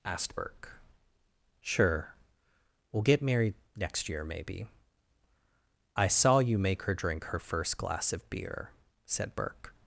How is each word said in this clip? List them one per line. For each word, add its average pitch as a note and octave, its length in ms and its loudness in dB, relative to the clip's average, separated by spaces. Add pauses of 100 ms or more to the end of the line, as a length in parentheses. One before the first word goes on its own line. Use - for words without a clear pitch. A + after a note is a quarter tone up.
asked - 320 -6
Burke. - 480 -10 (800)
"Sure. - 560 2 (760)
We'll G#2+ 100 0
get C#3 200 6
married A#2+ 320 2 (220)
next - 320 -4
year, D2+ 160 -4
maybe." E2 440 -8 (1300)
"I G2+ 120 4
saw C3 300 6
you A#2+ 180 4
make F#2+ 280 2
her G2 100 2
drink F2 300 -2
her - 160 -4
first - 380 -2
glass E2+ 340 -4
of - 180 -8
beer," - 400 -8 (360)
said - 280 -4
Burke. - 400 -6 (120)